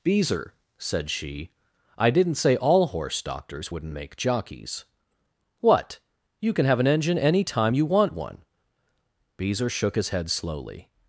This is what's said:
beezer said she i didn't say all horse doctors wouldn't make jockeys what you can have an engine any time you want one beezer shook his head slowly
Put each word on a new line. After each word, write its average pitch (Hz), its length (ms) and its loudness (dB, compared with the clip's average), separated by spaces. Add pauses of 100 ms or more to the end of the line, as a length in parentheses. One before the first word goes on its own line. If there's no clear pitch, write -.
beezer 175 500 0 (240)
said 80 320 -4
she 78 420 -8 (460)
i 113 120 4
didn't 165 260 2
say 131 220 4
all 170 300 4
horse 80 340 -4
doctors 71 500 -8
wouldn't 80 240 -8
make 73 240 -12
jockeys 101 680 -6 (760)
what 208 380 4 (400)
you 220 140 -2
can 139 120 2
have 131 140 4
an 127 80 4
engine 156 320 2
any 170 240 2
time 113 320 0
you 143 120 2
want 185 280 2
one 80 320 -10 (920)
beezer 101 320 -2
shook 104 260 0
his 107 140 0
head 87 200 -4
slowly 67 600 -8 (200)